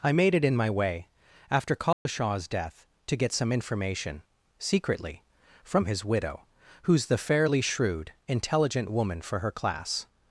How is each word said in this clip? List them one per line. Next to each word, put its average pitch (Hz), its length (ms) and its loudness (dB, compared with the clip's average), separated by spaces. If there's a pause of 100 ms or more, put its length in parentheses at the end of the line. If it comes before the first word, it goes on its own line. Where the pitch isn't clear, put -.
I 147 80 2
made 180 220 4
it 165 100 4
in 135 120 4
my 113 140 2
way, 95 400 0 (400)
after 139 260 2
Collishaw's 104 720 -2
death, 85 400 -6 (200)
to - 80 0
get 123 160 0
some 117 200 0
information, 95 720 -4 (340)
secretly, - 680 -2 (400)
from 101 220 2
his 95 180 -2
widow, 101 420 -2 (380)
who's 160 220 4
the 123 120 2
fairly 151 440 2
shrewd, 92 500 -2 (160)
intelligent 131 640 0
woman 104 320 -2
for - 180 -4
her 104 120 -2
class. - 560 -4 (240)